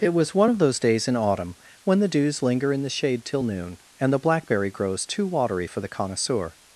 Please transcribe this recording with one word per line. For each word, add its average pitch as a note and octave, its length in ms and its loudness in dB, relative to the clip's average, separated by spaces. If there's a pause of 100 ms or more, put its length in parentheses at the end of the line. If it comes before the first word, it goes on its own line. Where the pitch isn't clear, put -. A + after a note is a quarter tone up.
It F3 140 0
was D#3+ 180 2
one G3+ 160 6
of A#3 120 0
those C3+ 200 4
days A2+ 300 2
in B2 80 2
autumn F#2+ 400 0 (260)
when F#3+ 160 4
the G3+ 80 2
dews D3 340 0
linger C3 300 0
in C#3 120 -2
the C3+ 60 -4
shade B2+ 360 -2
till C3+ 180 -2
noon F2+ 360 -4 (220)
and C3+ 140 2
the C3+ 60 0
blackberry B2+ 500 0
grows F#2+ 380 -4
too G3+ 180 -2
watery A#2 400 -2
for F2 160 -6
the G2 80 -8
connoisseur. F#2+ 680 -4 (200)